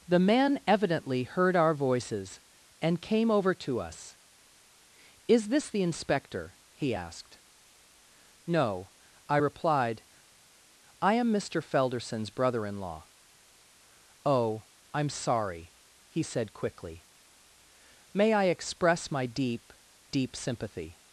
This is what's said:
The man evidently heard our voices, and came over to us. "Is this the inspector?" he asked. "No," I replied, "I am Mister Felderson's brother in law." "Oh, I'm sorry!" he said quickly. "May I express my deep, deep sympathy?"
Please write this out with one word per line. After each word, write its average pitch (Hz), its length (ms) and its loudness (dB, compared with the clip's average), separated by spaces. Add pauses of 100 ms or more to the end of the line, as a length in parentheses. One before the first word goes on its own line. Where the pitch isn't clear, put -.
The 175 120 4
man 254 480 4
evidently 165 560 2
heard 180 320 2
our 160 180 6
voices, 123 680 -2 (420)
and 165 200 0
came 220 280 0
over 196 240 4
to 127 260 -4
us. - 380 -12 (1080)
"Is 214 220 4
this 285 200 0
the 202 140 -2
inspector?" 135 720 -4 (180)
he 127 220 -2
asked. 87 460 -10 (1080)
"No," 113 420 0 (380)
I 147 100 2
replied, 143 680 0 (960)
"I 190 120 4
am 233 180 2
Mister 196 300 -2
Felderson's 123 680 -2
brother 123 360 0
in 101 160 -8
law." 82 260 -12 (1160)
"Oh, 113 400 0 (280)
I'm 147 160 -2
sorry!" 101 640 -4 (360)
he 160 140 -4
said 117 300 -4
quickly. 87 540 -10 (1080)
"May 214 200 4
I 202 120 4
express - 680 0
my 131 140 -2
deep, 120 460 -4 (380)
deep 131 240 -2
sympathy?" 98 640 -8 (140)